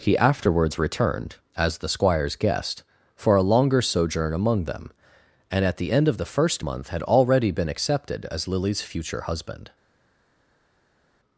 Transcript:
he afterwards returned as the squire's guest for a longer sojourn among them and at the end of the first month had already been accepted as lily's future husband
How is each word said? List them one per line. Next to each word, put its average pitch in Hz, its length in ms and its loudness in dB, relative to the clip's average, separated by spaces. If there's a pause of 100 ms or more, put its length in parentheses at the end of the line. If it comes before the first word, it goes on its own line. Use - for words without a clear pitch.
he - 160 2
afterwards 85 600 2
returned - 560 -2 (200)
as 82 220 0
the 80 120 -8
squire's 80 460 2
guest - 460 -2 (340)
for 107 200 4
a 95 80 4
longer 123 400 4
sojourn 80 500 0
among 101 300 0
them - 280 -8 (600)
and 98 120 2
at 92 140 0
the 85 140 -4
end 143 160 4
of 123 100 0
the 87 80 -4
first - 400 -2
month 65 280 -6
had 85 160 -4
already 123 460 4
been 82 200 -2
accepted - 560 -4
as - 200 -8
lily's 95 360 -2
future - 400 -8
husband - 480 -8 (1700)